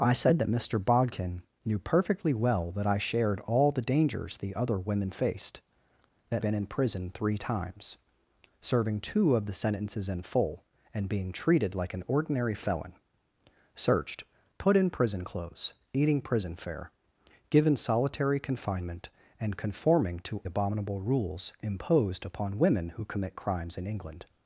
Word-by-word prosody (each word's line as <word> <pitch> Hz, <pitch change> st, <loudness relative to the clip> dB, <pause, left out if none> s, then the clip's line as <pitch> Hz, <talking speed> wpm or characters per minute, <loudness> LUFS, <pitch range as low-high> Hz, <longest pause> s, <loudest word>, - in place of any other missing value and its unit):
I 120 Hz, +1 st, +6 dB
said 165 Hz, +6 st, +5 dB
that -, -, +1 dB
Mister 115 Hz, -1 st, +1 dB
Bodkin 95 Hz, -5 st, +2 dB, 0.2 s
knew 110 Hz, -2 st, 0 dB
perfectly 175 Hz, -, +2 dB
well 110 Hz, -8 st, +1 dB
that 100 Hz, +3 st, -2 dB
I 100 Hz, 0 st, +3 dB
shared 105 Hz, -1 st, +1 dB
all 135 Hz, +6 st, +4 dB
the 130 Hz, -3 st, -2 dB
dangers 145 Hz, +5 st, +1 dB
the 95 Hz, 0 st, -7 dB
other 115 Hz, -4 st, 0 dB
women 100 Hz, 0 st, -2 dB
faced, -, -, -3 dB, 0.7 s
that -, -, -1 dB
been 105 Hz, 0 st, 0 dB
in 105 Hz, -1 st, -1 dB
prison 100 Hz, -5 st, -1 dB
three 105 Hz, +3 st, -1 dB
times, 100 Hz, -3 st, -5 dB, 0.6 s
serving 110 Hz, -4 st, +1 dB
two 175 Hz, -, +3 dB
of 110 Hz, -3 st, +1 dB
the 100 Hz, -, -5 dB
sentences 105 Hz, -1 st, -2 dB
in 90 Hz, -2 st, -4 dB
full, -, -, -1 dB, 0.3 s
and 100 Hz, -3 st, -3 dB
being 95 Hz, -2 st, -3 dB
treated 150 Hz, -, +3 dB
like 90 Hz, -1 st, -4 dB
an 90 Hz, -1 st, -6 dB
ordinary 130 Hz, -4 st, +1 dB
felon -, -, -3 dB, 0.8 s
searched, -, -, +1 dB, 0.3 s
put 200 Hz, +1 st, +5 dB
in 190 Hz, -2 st, +5 dB
prison 105 Hz, -, 0 dB
clothes, 85 Hz, -2 st, -5 dB, 0.2 s
eating 145 Hz, +1 st, +4 dB
prison 105 Hz, -10 st, -1 dB
fare, 85 Hz, -, -9 dB, 0.6 s
given 150 Hz, -1 st, +6 dB
solitary 140 Hz, +5 st, +1 dB
confinement 95 Hz, -10 st, -5 dB, 0.3 s
and 105 Hz, -3 st, -3 dB
conforming 105 Hz, -, +2 dB
to 105 Hz, +3 st, -7 dB
abominable 100 Hz, +1 st, -2 dB
rules 95 Hz, -6 st, -1 dB
imposed 100 Hz, -, +1 dB
upon 100 Hz, +1 st, -5 dB
women 85 Hz, -6 st, +3 dB
who 110 Hz, +6 st, -8 dB
commit 100 Hz, -2 st, -5 dB
crimes 85 Hz, -3 st, -3 dB
in 90 Hz, +1 st, -6 dB
England. 90 Hz, -6 st, -8 dB
105 Hz, 150 wpm, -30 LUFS, 95-125 Hz, 0.8 s, I